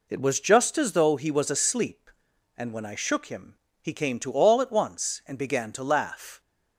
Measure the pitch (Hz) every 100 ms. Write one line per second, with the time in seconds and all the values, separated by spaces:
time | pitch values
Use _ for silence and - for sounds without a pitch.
0 | _ 104 131 131 - 220 240 - 262 175
1 | 156 143 156 147 139 143 - 247 160 -
2 | _ _ _ _ _ - 120 110 107 104
3 | - 285 - 107 95 _ _ _ - -
4 | 147 120 135 135 190 240 254 214 139 87
5 | - - - 131 135 131 110 104 135 147
6 | 110 - - - _ _ _